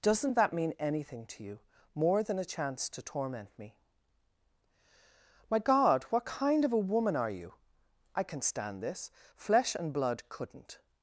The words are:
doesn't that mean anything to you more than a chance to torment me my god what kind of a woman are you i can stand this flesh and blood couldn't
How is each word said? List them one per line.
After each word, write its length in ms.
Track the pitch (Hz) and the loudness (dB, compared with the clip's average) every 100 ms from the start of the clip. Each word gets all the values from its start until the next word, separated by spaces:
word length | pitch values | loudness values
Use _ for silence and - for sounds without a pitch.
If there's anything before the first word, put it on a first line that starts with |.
doesn't 320 | 208 214 277 | 2 2 2
that 200 | 240 208 | 4 4
mean 200 | 170 165 - | 2 -2 -2
anything 480 | 151 151 143 120 113 | -2 -2 -4 -12 -14
to 160 | - | -12
you 160 | 101 104 _ _ _ | -12 -12 _ _ _
more 300 | 151 160 202 | 0 2 2
than 160 | 220 190 | 0 -2
a 60 | |
chance 440 | 175 - 143 131 - | -4 -4 -4 -4 -8
to 120 | - | -8
torment 480 | - 147 135 123 104 - | -8 -6 -6 -8 -12 -16
me 200 | 104 _ _ _ _ _ _ _ _ _ _ _ _ _ _ _ _ _ - | -18 _ _ _ _ _ _ _ _ _ _ _ _ _ _ _ _ _ -2
my 100 | 220 | 0
god 460 | 220 269 247 131 | 4 6 6 4
what 200 | - 233 | 2 -2
kind 400 | - - 277 302 | -2 -2 2 4
of 80 | 285 | 4
a 40 | 226 | 2
woman 380 | 190 220 226 | 2 2 2
are 140 | 147 113 | 2 0
you 240 | 95 85 - _ _ _ _ _ | -4 -10 -16 _ _ _ _ _
i 80 | - | -6
can 180 | 190 147 | -4 -4
stand 400 | - 135 104 98 | -4 -4 -6 -4
this 300 | 113 - - - - | -6 -6 -14 -18 -20
flesh 400 | _ - 220 - | _ 2 4 4
and 180 | - 165 | -4 -4
blood 300 | 139 127 120 - | 0 0 -2 -8
couldn't 500 | - 120 135 - - _ _ | -12 -12 -12 -20 -20 _ _